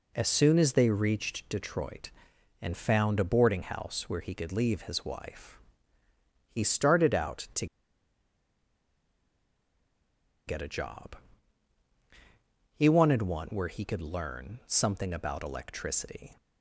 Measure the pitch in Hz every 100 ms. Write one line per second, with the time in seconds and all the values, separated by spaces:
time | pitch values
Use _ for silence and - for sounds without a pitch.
0 | _ - 107 - 147 165 151 131 120 104
1 | 107 107 - - - 101 - - 71 -
2 | - - - _ _ _ 92 87 - 107
3 | 107 104 90 120 117 98 - - - -
4 | - 87 - - 82 95 120 101 - -
5 | - - - - - - - _ _ _
6 | _ _ _ _ _ 117 104 - 143 170
7 | 156 98 76 - - - - _ _ _
8 | _ _ _ _ _ _ _ _ _ _
9 | _ _ _ _ _ _ _ _ _ _
10 | _ _ _ _ - 76 73 - 64 -
11 | - - - _ _ _ _ _ _ _
12 | _ - - _ _ _ _ _ 151 165
13 | 156 127 95 82 82 101 87 - 104 98
14 | 78 87 78 62 67 117 - - 110 95
15 | 95 82 76 73 76 64 - - 76 -
16 | - - - - _ _